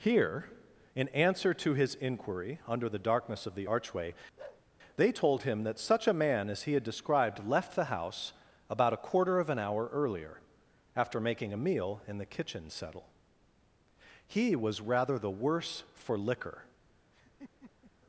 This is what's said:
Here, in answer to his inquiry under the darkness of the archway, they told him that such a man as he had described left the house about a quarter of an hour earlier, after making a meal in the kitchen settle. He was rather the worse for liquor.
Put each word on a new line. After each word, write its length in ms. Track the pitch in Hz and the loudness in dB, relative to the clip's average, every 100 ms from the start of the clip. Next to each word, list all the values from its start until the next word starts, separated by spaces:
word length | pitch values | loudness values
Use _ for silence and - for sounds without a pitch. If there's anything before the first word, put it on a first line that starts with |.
Here, 440 | 214 233 87 110 - - - - - | 6 4 4 0 -8 -18 -20 -20 -10
in 140 | - 131 | -4 -2
answer 440 | 139 175 180 190 | 4 4 4 0
to 220 | 170 - | 2 0
his 180 | 139 135 | 2 2
inquiry 640 | - 131 123 - 92 92 165 | 0 -4 -4 -4 -6 -6 -8
under 240 | - 120 117 | -4 -2 -2
the 160 | 104 | -2
darkness 400 | 113 120 - 104 | 2 2 0 -8
of 80 | 107 | -6
the 140 | 95 | -6
archway, 500 | 98 117 - 92 85 - - - - - _ _ - | -2 -2 -2 -6 -6 -8 -20 -16 -18 -18 _ _ -12
they 160 | - 202 | 2 2
told 320 | 254 156 135 | 4 2 2
him 200 | 135 107 | 0 -2
that 140 | 110 113 | -2 -6
such 300 | - 226 - | 2 4 4
a 60 | |
man 360 | 170 151 117 101 | 4 2 2 0
as 140 | 101 | -4
he 100 | 151 | 0
had 100 | 143 | 0
described 640 | 113 - - 143 117 101 | 0 -8 0 2 2 0
left 300 | 104 151 - | 0 0 0
the 100 | - | -4
house 480 | 143 95 87 - - - - _ _ | -2 -2 -4 -6 -12 -14 -20 _ _
about 240 | 107 120 | 4 4
a 120 | 110 | 4
quarter 340 | - 185 185 185 | 2 2 4 2
of 140 | 156 | 2
an 80 | 127 | 0
hour 320 | 104 104 117 | 0 0 -2
earlier, 480 | 139 139 92 78 76 - _ _ _ _ 123 | 0 0 -2 -8 -16 -20 _ _ _ _ -2
after 240 | 120 117 | 0 0
making 320 | 113 113 110 | 0 -2 -4
a 60 | 104 | -2
meal 420 | 156 151 92 107 - | 0 0 -2 -6 -8
in 80 | 101 | -10
the 80 | |
kitchen 460 | 98 - - 98 80 | -8 -6 -6 -8 -10
settle. 400 | - 82 85 - _ _ _ _ _ _ _ _ _ - - _ | -12 -12 -12 -20 _ _ _ _ _ _ _ _ _ -20 -20 _
He 300 | 202 240 147 | 0 2 2
was 240 | 110 104 | 2 -2
rather 380 | 107 123 127 131 | 2 2 2 0
the 120 | 101 | -2
worse 540 | 98 131 165 - - - | 0 0 0 -2 -10 -14
for 260 | - - 110 | -14 -4 -2
liquor. 500 | 101 123 85 - - _ _ _ _ _ _ _ 285 _ 269 _ 254 _ | 0 -2 -6 -12 -20 _ _ _ _ _ _ _ -20 _ -20 _ -20 _